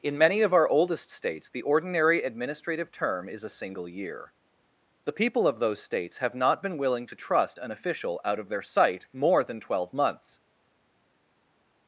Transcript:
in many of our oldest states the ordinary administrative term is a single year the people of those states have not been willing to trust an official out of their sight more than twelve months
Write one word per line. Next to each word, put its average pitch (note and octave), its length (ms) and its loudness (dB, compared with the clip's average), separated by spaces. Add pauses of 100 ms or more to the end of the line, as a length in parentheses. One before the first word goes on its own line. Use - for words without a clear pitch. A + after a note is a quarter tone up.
in C#3+ 140 -2
many E3+ 240 4
of G3+ 100 4
our F3 160 6
oldest E3 440 2
states E2 400 -6
the B2+ 100 -6
ordinary E3 600 2
administrative C#3+ 680 -6
term F#2+ 400 -4
is G#2 140 -10
a G#2+ 60 -8
single F#2+ 380 -8
year F2 460 -10 (720)
the D3 80 -4
people A3+ 340 2
of A#2+ 120 2
those A2 220 0
states F2+ 360 -4
have A#2+ 160 -2
not B2+ 300 2
been F#3 160 -4
willing B2 260 0
to - 100 -18
trust - 440 0
an B2 120 -10
official G#2 540 -4
out G#2 160 0
of G2+ 80 -10
their - 140 -4
sight A2 500 2
more D3 320 4
than A#2 160 -6
twelve F#2 320 -4
months C3 480 -2 (1500)